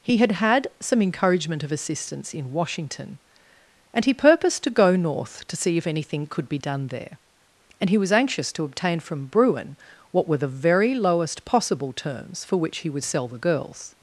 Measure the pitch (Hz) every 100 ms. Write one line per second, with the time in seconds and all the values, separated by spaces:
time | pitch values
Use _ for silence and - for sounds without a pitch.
0 | - 233 240 180 220 254 262 _ - 240
1 | 190 - 185 180 156 156 143 151 - 151
2 | - 139 - 160 131 147 170 - 151 -
3 | 135 139 _ _ _ _ _ _ _ 233
4 | 240 262 285 330 370 - - 233 185 185
5 | 170 127 120 - - 165 185 170 165 156
6 | 151 151 147 - 131 147 143 139 131 123
7 | - - _ _ _ _ _ _ 190 214
8 | 190 208 254 - 135 - 151 - 180 170
9 | - 147 135 208 247 135 - 139 - -
10 | _ 180 175 147 139 131 165 180 226 262
11 | 190 170 160 - - 240 - 131 135 -
12 | 160 123 - 180 - 185 160 - 165 143
13 | - 156 123 120 175 147 131 - - _